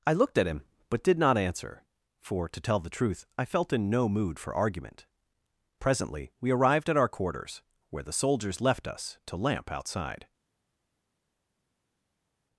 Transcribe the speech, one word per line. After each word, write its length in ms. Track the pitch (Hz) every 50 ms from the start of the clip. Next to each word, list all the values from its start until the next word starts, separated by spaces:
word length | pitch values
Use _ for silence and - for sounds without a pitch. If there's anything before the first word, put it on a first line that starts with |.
| _
I 80 | - 156
looked 240 | 180 262 - _
at 100 | 120 95
him 160 | 87 78 71 - _ _ _ _ _
but 140 | 120 120 -
did 140 | 185 180
not 200 | 160 165 139 127
answer, 460 | 110 95 90 - - - - - - _ _ _ _ _ _ _ _
for 300 | _ - 107 90 85 80
to 100 | - -
tell 200 | - - 110 101
the 100 | 80 -
truth 360 | - - 127 107 87 - - _ _
I 80 | - 127
felt 260 | - - 175 175 - 147
in 160 | 117 101 98
no 200 | 113 123 123 107
mood 280 | 101 107 104 87 73
for 160 | - - - -
argument. 520 | 78 104 113 87 87 64 - - - - _ _ _ _ _ _ _ _ _ _ _ _ _ _ _
Presently 520 | - 135 135 113 104 - - 76 67 - _ _
we 100 | 120 127
arrived 380 | 131 123 131 127 143 156 151 -
at 80 | 156
our 120 | 147 127 117
quarters, 540 | - - 95 90 69 65 50 - - - _ _ _ _ _ _
where 140 | - 73 67
the 100 | 73 -
soldiers 480 | - - 135 143 120 104 98 92 -
left 260 | 113 131 123 - -
us, 320 | - - - - - - _ _
to 100 | - -
lamp 360 | 87 104 143 135 - - -
outside. 560 | 73 69 - - - 98 78 65 - - - _ _ _ _ _ _ _ _ _ _ _ _ _ _ _ _ _ _ _ _ _ _ _ _ _ _ _ _ _ _ _ _ _ _ _ _ _ _ _ _ _ _ _ _ _ _